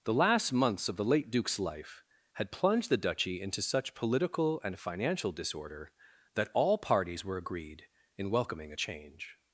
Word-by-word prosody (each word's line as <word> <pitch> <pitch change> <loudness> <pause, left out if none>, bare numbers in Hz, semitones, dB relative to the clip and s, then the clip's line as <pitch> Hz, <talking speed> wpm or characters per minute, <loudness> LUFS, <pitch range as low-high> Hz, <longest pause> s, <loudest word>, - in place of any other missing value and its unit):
The 110 - 0
last 220 - +5
months 125 -8 +3
of - - -4
the 105 - -2
late 145 +2 +3
Duke's 120 -3 +2
life 80 -6 -7 0.3
had 105 -2 -5
plunged 220 +5 +2
the - - +5
duchy 90 -1 -1
into 100 +1 -3
such 130 +5 +1
political 155 +6 +1
and 100 -1 -5
financial 150 - -2
disorder - - -6 0.4
that - - 0
all 210 +3 +4
parties 85 - +1
were 95 -1 -5
agreed 80 -3 -9 0.3
in 100 0 -5
welcoming 80 -11 -2
a - - -12
change. 75 -1 -7
105 Hz, 170 wpm, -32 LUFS, 90-140 Hz, 0.4 s, last